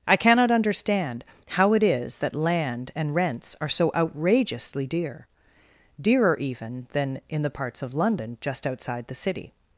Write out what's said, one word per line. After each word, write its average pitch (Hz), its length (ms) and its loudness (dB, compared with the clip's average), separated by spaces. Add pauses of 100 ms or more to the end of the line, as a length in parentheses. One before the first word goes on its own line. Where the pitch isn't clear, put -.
I 190 100 4
cannot 233 340 6
understand 202 720 0 (220)
how 196 280 4
it 214 100 4
is 123 340 0
that - 180 -4
land 147 600 -2
and 151 200 -2
rents 156 460 -2
are 151 80 -4
so 165 260 2
outrageously 160 920 0
dear, 147 400 -6 (760)
dearer 214 360 4
even 123 560 -6
than 139 360 -2
in 151 140 -2
the 147 80 0
parts 131 320 -6
of 127 120 -8
London 151 460 -2
just - 240 -4
outside 123 420 -4
the 127 80 -12
city. - 380 -4 (240)